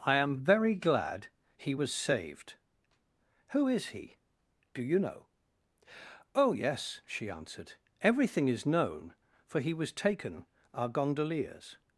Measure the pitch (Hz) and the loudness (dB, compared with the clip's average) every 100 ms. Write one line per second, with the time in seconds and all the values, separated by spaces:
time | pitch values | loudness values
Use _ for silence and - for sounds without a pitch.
0 | - 139 143 135 135 214 220 196 165 127 | 4 2 2 0 4 4 4 2 4 4
1 | - 95 - _ _ _ - 139 139 - | 2 -6 -12 _ _ _ -6 -2 -2 -2
2 | - 123 80 - - - _ _ _ _ | 0 0 -2 -12 -20 -20 _ _ _ _
3 | _ _ _ _ _ 277 269 233 - 101 | _ _ _ _ _ 2 2 2 -2 -12
4 | - _ _ _ _ _ _ - 127 180 | -14 _ _ _ _ _ _ -6 2 2
5 | 147 - - _ _ _ _ _ - - | 2 -4 -18 _ _ _ _ _ -20 -20
6 | - - _ - 269 131 123 135 - - | -20 -20 _ 4 4 4 0 -2 -8 -12
7 | - - 107 80 85 - 85 - _ _ | -12 -8 -6 -8 -12 -14 -16 -18 _ _
8 | 196 247 254 - 135 113 147 170 120 78 | 2 4 2 2 2 2 2 2 0 -2
9 | 80 _ _ _ _ 156 139 160 156 - | -12 _ _ _ _ -4 -2 -4 -6 0
10 | 202 202 101 90 - _ _ - 123 131 | -2 -2 -8 -12 -16 _ _ -6 -2 0
11 | 143 143 156 160 123 - - - _ | 0 0 -2 -4 -6 -10 -20 -20 _